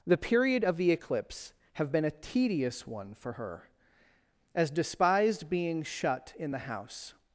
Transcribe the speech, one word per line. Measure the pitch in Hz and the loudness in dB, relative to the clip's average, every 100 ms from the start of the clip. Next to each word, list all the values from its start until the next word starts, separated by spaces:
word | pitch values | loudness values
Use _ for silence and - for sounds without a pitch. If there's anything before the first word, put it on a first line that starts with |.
The | - 175 | 2 2
period | - 233 262 254 | 4 4 4 4
of | 185 165 | 2 2
the | 180 | 2
eclipse | 165 - 120 - - - _ _ | 2 0 -2 -2 -14 -16 _ _
have | - 147 | -4 0
been | 160 | 2
a | 156 | 0
tedious | 151 - 247 254 170 123 - | -4 -4 0 2 2 -2 -4
one | - 110 98 | -10 -10 -10
for | 107 131 | -10 -10
her, | 117 104 82 - _ _ _ _ _ _ _ _ | -8 -8 -10 -14 _ _ _ _ _ _ _ _
as | 175 160 | 0 0
despised | 151 151 - 180 196 214 214 156 | 0 -2 2 4 6 2 0 -2
being | 180 170 165 | -2 0 -2
shut | 156 - 156 131 - - | -6 -4 -2 -2 -6 -8
in | 151 | -6
the | 135 | -6
house. | 131 107 110 - - - _ | -6 -10 -10 -16 -16 -20 _